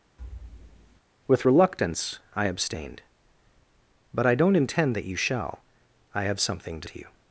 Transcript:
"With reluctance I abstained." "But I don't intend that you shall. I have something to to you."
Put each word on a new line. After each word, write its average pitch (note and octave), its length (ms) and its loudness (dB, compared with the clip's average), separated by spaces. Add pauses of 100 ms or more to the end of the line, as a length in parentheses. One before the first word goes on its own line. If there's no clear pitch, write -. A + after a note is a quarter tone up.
(1300)
"With C3+ 200 4
reluctance C3 720 2 (160)
I G#2 120 0
abstained." E2 560 -6 (1080)
"But A#2+ 140 0
I B2 80 6
don't F3 220 4
intend C#3 400 2
that F#2 80 -4
you F#2 100 -6
shall. G2+ 500 -4 (520)
I G2+ 80 -2
have G2+ 160 -2
something E2+ 400 -4
to D#2+ 80 -14
to - 140 -14
you." - 100 -14 (220)